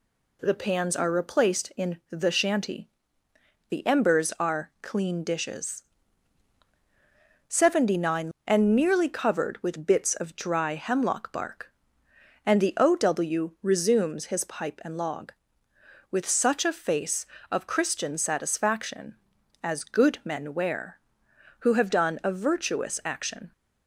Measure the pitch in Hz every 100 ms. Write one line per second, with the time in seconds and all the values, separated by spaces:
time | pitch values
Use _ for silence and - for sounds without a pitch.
0 | _ _ _ _ - 196 208 180 180 170
1 | 170 175 170 - 214 185 - - 185 170
2 | _ 165 175 - 196 208 - - - _
3 | _ _ _ _ _ _ _ 170 - 285
4 | 185 160 160 - 170 156 151 _ - 208
5 | 190 175 165 165 - - - - _ _
6 | _ _ _ _ _ _ _ _ _ _
7 | _ _ _ _ _ - 339 330 226 180
8 | 170 165 160 - - 214 214 226 330 381
9 | 330 - 240 170 - - 175 170 156 190
10 | - - 165 - 180 165 160 156 - 262
11 | 233 - - - - - - _ _ _
12 | _ _ _ _ - 208 190 - 294 349
13 | 196 170 165 160 165 _ 190 190 170 233
14 | 170 151 - 185 - - 160 - 165 160
15 | 170 165 - _ _ _ _ _ - -
16 | _ 190 - - 247 277 339 330 - 151
17 | 160 - - - - - - - 339 -
18 | 156 156 - 151 - - 208 220 - -
19 | - - _ _ _ _ 170 156 - -
20 | 285 - - 143 147 151 180 117 - -
21 | _ _ _ _ - _ 240 226 202 185
22 | 165 160 190 185 240 339 - 147 - -
23 | 165 - - - 170 _ _ _